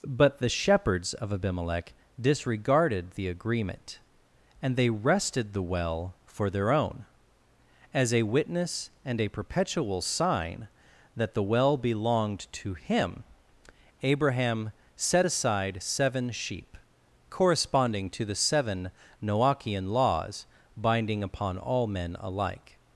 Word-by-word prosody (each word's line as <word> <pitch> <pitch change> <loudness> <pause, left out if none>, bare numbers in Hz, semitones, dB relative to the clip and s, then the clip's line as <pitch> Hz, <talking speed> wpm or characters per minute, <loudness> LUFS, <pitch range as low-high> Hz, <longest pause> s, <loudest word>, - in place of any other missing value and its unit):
But 140 +1 +4
the 120 -2 +1
shepherds 100 - +3
of 105 -3 -7
Abimelech 90 -4 -3 0.3
disregarded 125 - +2
the 95 0 -5
agreement, 100 +3 -4 0.6
and 130 -2 -1
they 125 -2 +4
wrested 115 - +1
the 100 - -2
well 85 0 -4
for 100 -2 -3
their 100 +4 +1
own. 135 -5 +1 0.9
As 125 -3 +3
a 115 -1 +5
witness 155 +9 -1 0.2
and 120 -3 -2
a 105 - 0
perpetual 105 - -2
sign - - -1 0.5
that 115 -1 -3
the 105 - +1
well 125 +8 +4
belonged 110 -4 0
to 100 - -7
him, 85 - -2 0.8
Abraham 130 -6 +1 0.2
set 180 +1 +4
aside 100 - 0
seven 130 +3 0
sheep, 105 - -7 0.5
corresponding 130 - +2
to 115 - -4
the 105 -1 -5
seven 100 -8 +1 0.3
Noachian 105 -3 +1
laws 130 +5 +1 0.3
binding 110 -2 +1
upon 95 -1 -4
all 125 +4 0
men 90 -3 -5
alike. 95 0 -6
110 Hz, 120 wpm, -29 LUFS, 100-130 Hz, 0.9 s, a